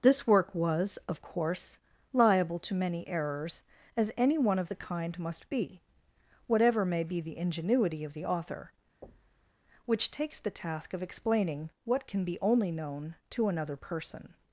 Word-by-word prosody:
This 270 Hz, +2 st, +7 dB
work 195 Hz, -3 st, +6 dB
was, 170 Hz, +3 st, +1 dB
of 175 Hz, -4 st, -4 dB
course, 175 Hz, +1 st, -3 dB, 0.3 s
liable 190 Hz, -9 st, +6 dB
to 195 Hz, -, -4 dB
many 180 Hz, -2 st, -1 dB
errors, 155 Hz, -2 st, -3 dB, 0.3 s
as 220 Hz, -2 st, +2 dB
any 260 Hz, +5 st, +5 dB
one 220 Hz, -11 st, +4 dB
of 185 Hz, -1 st, -2 dB
the 200 Hz, -, -4 dB
kind 170 Hz, -1 st, -5 dB
must 165 Hz, -1 st, -7 dB
be, 215 Hz, -9 st, -3 dB, 0.7 s
whatever 225 Hz, -2 st, +5 dB
may 170 Hz, -2 st, +1 dB
be 175 Hz, +1 st, -3 dB
the 160 Hz, -1 st, -8 dB
ingenuity 170 Hz, 0 st, +1 dB
of 145 Hz, -, -9 dB
the 155 Hz, -, -7 dB
author, 175 Hz, -1 st, -4 dB, 1.1 s
which 225 Hz, -2 st, +3 dB
takes 300 Hz, +1 st, -4 dB
the 210 Hz, -, -2 dB
task 160 Hz, -2 st, -7 dB
of 185 Hz, 0 st, -4 dB
explaining 180 Hz, -6 st, -1 dB, 0.2 s
what 260 Hz, +3 st, 0 dB
can 195 Hz, -2 st, -1 dB
be 175 Hz, 0 st, -4 dB
only 210 Hz, -3 st, +4 dB
known 155 Hz, 0 st, -6 dB, 0.2 s
to 225 Hz, -4 st, +1 dB
another 155 Hz, -5 st, -3 dB
person. 160 Hz, +3 st, -8 dB
180 Hz, 160 wpm, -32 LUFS, 165-220 Hz, 1.1 s, This